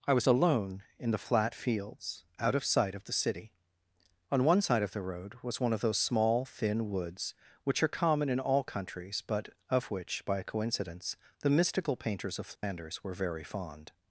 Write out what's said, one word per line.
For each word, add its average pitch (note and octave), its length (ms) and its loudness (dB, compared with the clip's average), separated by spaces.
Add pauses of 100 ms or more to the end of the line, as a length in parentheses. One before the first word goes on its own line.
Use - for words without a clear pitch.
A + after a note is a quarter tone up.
I C#3+ 60 4
was B2+ 120 4
alone B2 580 4 (140)
in A#2 140 0
the G#2+ 80 2
flat A2+ 340 2
fields - 680 -4 (160)
out A#2 160 2
of C3+ 100 -2
sight G2+ 300 2
of G2 80 -10
the - 100 -6
city. G2+ 400 -2 (760)
On C3 120 4
one F3 180 6
side A#2+ 200 4
of G#2 120 -2
the G#2 80 -4
road F#2 420 -6
was B2 160 -6
one A#2+ 140 2
of A2 80 0
those A2 180 0
small, A2+ 440 2
thin A2 460 -2
woods F2+ 460 -6 (300)
which - 180 2
are D#3 40 4
common D3+ 400 2
in B2+ 120 0
all C3+ 240 2
countries, F#2 580 -6
but G#2+ 280 -2 (200)
of B2+ 220 0
which, - 340 -6
by G2 160 0
coincidence, G2+ 760 -4 (240)
the C#3 100 4
mystical D3+ 440 2
painters G2 440 -4
of G2+ 80 -8
Flanders E2+ 560 -8
were F#2+ 100 -6
very F2 300 -2
fond. D#2 480 -8 (180)